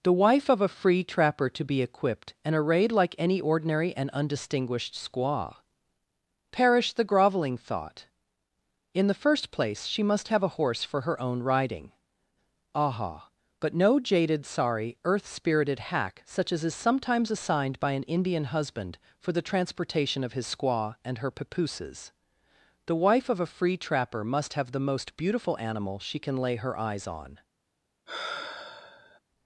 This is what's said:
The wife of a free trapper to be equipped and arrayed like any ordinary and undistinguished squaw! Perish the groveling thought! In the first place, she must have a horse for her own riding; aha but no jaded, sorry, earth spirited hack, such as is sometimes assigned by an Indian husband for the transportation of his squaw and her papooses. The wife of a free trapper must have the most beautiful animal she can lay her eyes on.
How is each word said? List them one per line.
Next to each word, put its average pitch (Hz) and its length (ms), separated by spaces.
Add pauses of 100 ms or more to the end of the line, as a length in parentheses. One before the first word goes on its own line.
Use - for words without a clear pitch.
The 180 80
wife 208 380
of 226 120
a 202 60
free 180 360
trapper 151 480
to - 120
be 135 200
equipped - 500 (100)
and 156 120
arrayed 165 360
like 190 280
any 175 200
ordinary 160 560
and 139 140
undistinguished 139 880
squaw! 127 640 (920)
Perish 240 420
the 233 100
groveling 190 520
thought! 82 520 (880)
In 190 100
the 202 80
first - 380
place, 107 340
she - 160
must 208 280
have 214 120
a 185 160
horse 127 260
for - 180
her 151 200
own 123 220
riding; 131 480 (840)
aha 117 560 (300)
but 156 160
no 208 240
jaded, 165 440
sorry, 117 640
earth 190 220
spirited 147 500
hack, 120 480
such - 260
as 160 120
is 165 100
sometimes 240 560
assigned 143 500
by 143 120
an 139 120
Indian 170 420
husband 117 520 (220)
for - 120
the 170 120
transportation 165 800
of 123 100
his 123 140
squaw 117 480 (100)
and 127 140
her 131 100
papooses. - 840 (760)
The 170 80
wife 202 340
of 208 100
a 175 60
free 180 320
trapper 123 460
must 139 300
have 131 180
the 135 80
most 135 360
beautiful 190 440
animal 104 400
she - 180
can 139 200
lay 127 180
her 123 200
eyes 104 300
on. 73 340 (2000)